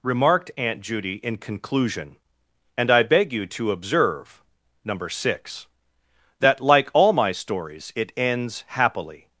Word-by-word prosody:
remarked 140 Hz, +9 st, +2 dB
Aunt 115 Hz, -5 st, -3 dB
Judy, 100 Hz, -2 st, -5 dB
in 115 Hz, -2 st, -5 dB
conclusion, 105 Hz, -, -4 dB, 0.6 s
"and 120 Hz, +1 st, -1 dB
I 120 Hz, -1 st, +8 dB
beg 205 Hz, -, +3 dB
you 110 Hz, -4 st, -4 dB
to 105 Hz, +4 st, -4 dB
observe, 95 Hz, 0 st, -1 dB, 0.4 s
number -, -, -6 dB
six, -, -, -5 dB, 0.7 s
that, 135 Hz, 0 st, +5 dB
like 140 Hz, +1 st, +5 dB
all 210 Hz, +3 st, +7 dB
my 95 Hz, -, +2 dB
stories, 80 Hz, -3 st, -8 dB
it 110 Hz, -1 st, -4 dB
ends 120 Hz, -2 st, -2 dB
happily. -, -, -2 dB
120 Hz, 135 wpm, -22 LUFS, 100-130 Hz, 0.7 s, I